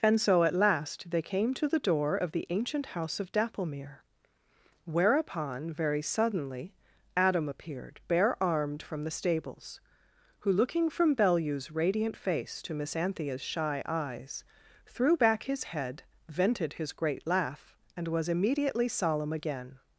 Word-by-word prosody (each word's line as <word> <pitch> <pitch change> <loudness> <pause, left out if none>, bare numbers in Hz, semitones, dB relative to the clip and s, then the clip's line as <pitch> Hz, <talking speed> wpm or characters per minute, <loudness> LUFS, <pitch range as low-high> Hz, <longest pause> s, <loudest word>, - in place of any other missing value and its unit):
And 220 +1 +6
so, 190 -6 +6
at 165 +2 +3
last, 175 -3 +2
they 170 -1 +2
came 200 +9 0
to 300 - 0
the 315 +2 +2
door 150 - +2
of 180 -3 -1
the 170 - -3
ancient 245 - -1
House 165 -1 -4
of 195 -2 -6
Dapplemere. 160 -10 -3 0.8
Whereupon, 165 - +1
very 150 -2 0
suddenly, 175 - -1 0.4
Adam 180 -5 +4
appeared, 140 0 -9
bare 185 +6 +3
armed 150 -4 0
from 150 -1 -6
the 160 - -4
stables, 165 0 -3 0.6
who, 200 - +2
looking 285 - +2
from 315 -2 +4
Bellew's 165 - +2
radiant 195 +8 0
face 180 -5 -3
to 165 - -6
Miss 150 +1 -4
Anthea's 160 -6 -2
shy 150 -1 -2
eyes, 145 -5 -5 0.4
threw 275 +7 +3
back 225 -7 +4
his 275 -1 -3
head, 140 -3 -5 0.2
vented 180 - 0
his 155 -3 -5
great 155 -4 -3
laugh, 165 -5 -1 0.2
and 170 -1 -4
was 165 0 0
immediately 240 +7 +1
solemn 155 -7 0
again. 135 -5 -5
170 Hz, 145 wpm, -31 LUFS, 150-210 Hz, 0.8 s, And